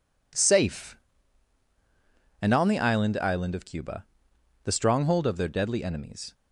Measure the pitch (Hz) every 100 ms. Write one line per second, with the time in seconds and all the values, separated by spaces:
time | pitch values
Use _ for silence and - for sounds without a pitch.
0 | _ _ _ - - 196 101 - - -
1 | _ _ _ _ _ _ _ _ _ _
2 | _ _ _ _ 104 127 185 214 120 110
3 | 107 104 95 90 90 87 - 82 69 -
4 | - _ _ _ _ _ - - 113 127
5 | 147 175 139 87 85 95 104 117 92 78
6 | - - - _ _